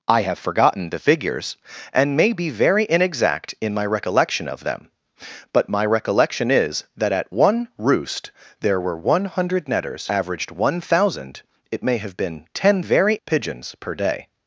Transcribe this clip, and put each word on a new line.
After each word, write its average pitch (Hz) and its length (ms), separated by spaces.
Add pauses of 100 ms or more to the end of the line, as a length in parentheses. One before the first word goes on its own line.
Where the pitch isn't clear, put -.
I 113 160
have 92 160
forgotten 92 500
the 82 100
figures, 98 580 (360)
and 139 240
may 208 160
be 170 160
very 151 400
inexact 147 720
in 107 120
my 104 120
recollection 104 600
of 67 160
them, 67 260 (640)
but - 160
my 101 160
recollection 110 640
is 92 360 (120)
that 104 140
at 95 200
one 208 360 (100)
"roost" 107 540 (300)
there 98 200
were 90 160
one 139 280
hundred 180 420
netters 80 420
averaged 90 400
one 123 320
thousand 151 640 (280)
(it - 120
may 120 160
have 98 180
been 82 380
ten 196 260
very) 170 440
pigeons 82 560
per 85 160
day. 80 320 (180)